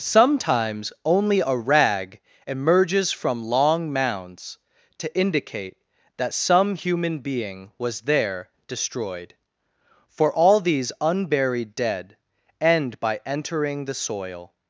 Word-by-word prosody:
Sometimes 125 - +3
only 195 +4 +3
a 135 - 0
rag 110 -7 +2 0.3
emerges 180 +7 +3
from 120 -2 -3
long 150 +7 +2
mounds 100 -10 -4 0.4
to 155 0 -7
indicate 150 - -2 0.4
that - - -3
some 195 +3 +3
human 170 -2 -2
being 110 -8 -6
was 120 -3 -4
there 95 -11 0 0.2
destroyed, 90 -1 -5 0.8
for 155 -1 +1
all 185 +6 +6
these 145 - 0
unburied 140 - 0
dead 105 -3 -4 0.4
end 160 -8 +2
by 110 -1 -2
entering 145 0 -3
the 135 - -5
soil. 95 -6 -6
135 Hz, 110 wpm, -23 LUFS, 110-165 Hz, 0.8 s, all